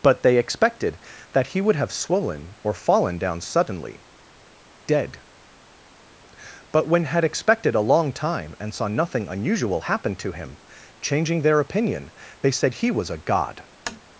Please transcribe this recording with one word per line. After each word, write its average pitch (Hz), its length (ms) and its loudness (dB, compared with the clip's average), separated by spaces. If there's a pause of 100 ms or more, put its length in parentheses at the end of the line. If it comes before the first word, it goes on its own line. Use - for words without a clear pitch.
But 131 200 4
they 127 140 6
expected 120 600 0 (360)
that 131 140 2
he 185 140 -2
would 202 140 2
have 139 160 -2
swollen 95 720 -4
or 107 100 0
fallen 131 460 2
down 87 220 -2
suddenly 85 640 -4 (840)
dead. 147 340 -2 (1500)
But 156 160 2
when 170 180 4
had 156 180 0
expected - 520 2
a 107 60 6
long 139 320 4
time 101 460 -4
and 107 140 -6
saw 113 140 -2
nothing 117 400 -2
unusual 101 540 -2
happen 120 380 -2
to 95 140 -6
him, 78 260 -12 (440)
changing 160 400 -2
their 151 180 4
opinion, 139 520 -2 (300)
they 139 100 4
said 131 240 0
he 240 160 -2
was 98 180 -4
a 82 80 -6
god. 80 480 -2 (540)